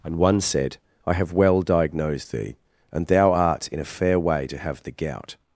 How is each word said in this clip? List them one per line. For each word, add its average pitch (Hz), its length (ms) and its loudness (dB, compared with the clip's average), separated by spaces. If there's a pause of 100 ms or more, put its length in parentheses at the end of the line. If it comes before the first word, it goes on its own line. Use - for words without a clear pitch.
And 80 140 -6
one 95 240 4
said, 67 360 -2 (280)
'I 87 80 0
have 87 200 -2
well 95 280 4
diagnosed 78 680 -2
thee, 53 260 -8 (340)
and 80 160 -4
thou 95 260 6
art 85 340 0
in - 120 -8
a 76 60 -6
fair 90 340 0
way 78 280 -2
to 69 100 -12
have 71 240 -8
the - 100 -14
gout.' 64 440 -10 (200)